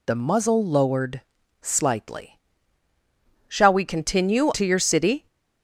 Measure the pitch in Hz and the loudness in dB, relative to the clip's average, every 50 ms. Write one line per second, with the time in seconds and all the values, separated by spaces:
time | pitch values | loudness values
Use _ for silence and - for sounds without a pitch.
0 | _ - 117 120 120 143 190 233 208 226 226 226 214 185 147 143 139 131 131 131 | _ -4 -4 -2 -2 -2 -2 0 0 0 0 0 0 0 2 2 2 2 0 -2
1 | 131 127 131 131 _ _ _ _ _ _ _ _ - - - - 156 139 120 107 | -4 -6 -8 -14 _ _ _ _ _ _ _ _ -10 -6 -4 0 0 0 -2 -2
2 | _ - - - - - _ _ _ _ _ _ _ _ _ _ _ _ _ _ | _ -12 -14 -14 -14 -18 _ _ _ _ _ _ _ _ _ _ _ _ _ _
3 | _ _ _ _ _ _ _ _ _ _ - - 214 196 185 196 185 - - 160 | _ _ _ _ _ _ _ _ _ _ 0 4 4 6 6 4 -2 -2 -4 -4
4 | 151 - - 190 185 190 214 247 294 302 - - 202 180 185 185 - - - 156 | -4 0 0 0 0 2 2 2 2 0 0 -2 0 0 0 0 0 0 0 2
5 | 147 196 262 311 _ _ _ _ _ _ _ _ | 2 2 0 -2 _ _ _ _ _ _ _ _